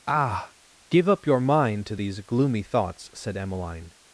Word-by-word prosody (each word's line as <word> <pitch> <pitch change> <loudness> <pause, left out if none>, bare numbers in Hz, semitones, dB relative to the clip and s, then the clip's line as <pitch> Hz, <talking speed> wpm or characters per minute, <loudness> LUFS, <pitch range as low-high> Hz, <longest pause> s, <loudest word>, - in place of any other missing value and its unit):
'Ah! - - 0 0.3
give 175 +3 +5
up 200 -3 +3
your 140 -4 +4
mind 125 -6 +2
to 105 - -7
these 100 -1 -6
gloomy 120 +2 0
thoughts,' 95 - -3
said 100 - -8
Emmeline. 90 -4 -8
105 Hz, 160 wpm, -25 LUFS, 95-135 Hz, 0.3 s, give